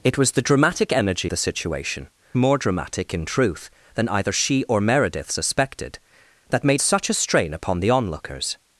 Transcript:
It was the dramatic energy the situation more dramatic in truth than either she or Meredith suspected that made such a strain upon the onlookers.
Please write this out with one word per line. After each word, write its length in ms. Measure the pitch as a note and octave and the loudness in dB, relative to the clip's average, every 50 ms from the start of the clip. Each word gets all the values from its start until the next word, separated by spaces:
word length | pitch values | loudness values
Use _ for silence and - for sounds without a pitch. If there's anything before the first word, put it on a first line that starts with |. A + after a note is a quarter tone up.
| _ | _
It 140 | B2+ - | 0 2
was 140 | - C3+ - | 4 2 2
the 100 | - C#3+ | 2 0
dramatic 500 | A#2+ - C#3+ C3+ D3+ E3 F3 - A3+ - | 2 4 4 6 4 4 2 0 -2 0
energy 400 | - C3+ G#2 G2 F#2 - - E2+ | 2 2 2 2 0 -2 -4 -4
the 80 | E2 | -4
situation 720 | - - F#2+ E2+ - - F2 D2+ C#2 C#2+ - - - C#2 - _ _ _ _ - | -2 -4 -4 -4 -4 -6 -4 -6 -4 -6 -8 -8 -8 -12 -16 _ _ _ _ 0
more 220 | B2+ B2+ C3+ C#3+ | 2 4 4 2
dramatic 560 | C3+ - A2+ F#2 E2+ C#2 - - - F#2 - - | 2 2 0 -2 -2 -4 -6 -6 -6 -4 -4 -4
in 120 | E2+ D#2+ | -6 -4
truth 440 | - - - C3 G2+ D#2+ - - - _ _ _ _ - | -2 0 2 2 2 0 -4 -12 -20 _ _ _ _ -4
than 140 | - A2+ G#2+ | -2 -2 0
either 220 | G2 G2+ G2 G#2 | 0 0 0 0
she 320 | F#2+ - - - C#3 C3+ C3 | -2 -2 0 2 0 0 2
or 160 | - A#2 G#2 | 2 0 2
Meredith 500 | G2+ A2 B2 C#3+ B2 F2+ - D2+ C#2 - | 4 4 4 4 2 0 -2 -6 -8 -6
suspected 680 | - - - - - - C3+ - - - - B1+ - - _ _ _ _ _ _ _ _ _ _ | -6 -4 -4 -2 0 0 -2 -2 -4 -12 -10 -10 -12 -16 _ _ _ _ _ _ _ _ _ _
that 140 | - A#2+ - | -2 0 2
made 180 | C#3+ C#3 C#3 | 2 2 2
such 280 | - - G3+ G3 - - | 2 2 0 0 0 -2
a 40 | |
strain 400 | G#3+ - - - - D#3 G2 D2+ | -2 -2 0 2 2 0 0 0
upon 280 | D#2 D#2+ - - F#2 F2 | -4 -6 -2 -2 -2 2
the 100 | F#2 G#2+ | 2 4
onlookers. 680 | B2+ C3 A#2 F#2 D#2 D2 - - C2+ C2+ - - - _ _ _ _ | 4 2 2 -2 -6 -8 -10 -12 -10 -8 -8 -8 -8 _ _ _ _